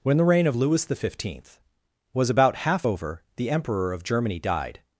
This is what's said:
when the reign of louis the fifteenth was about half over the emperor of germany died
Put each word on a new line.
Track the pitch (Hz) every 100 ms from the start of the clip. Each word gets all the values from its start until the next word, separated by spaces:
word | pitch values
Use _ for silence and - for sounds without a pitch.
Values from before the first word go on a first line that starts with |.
when | 135 147
the |
reign | 170 175 165
of |
louis | 120 139 160
the | -
fifteenth | 139 98 - 104 65 - _ _ _ _ _ _
was | 127 123
about | 123 131 -
half | 156 170
over | 120 92 78 80 _ -
the | 120
emperor | 151 143 98 92
of | 90
germany | 85 117 117 87
died | 98 85 64 - _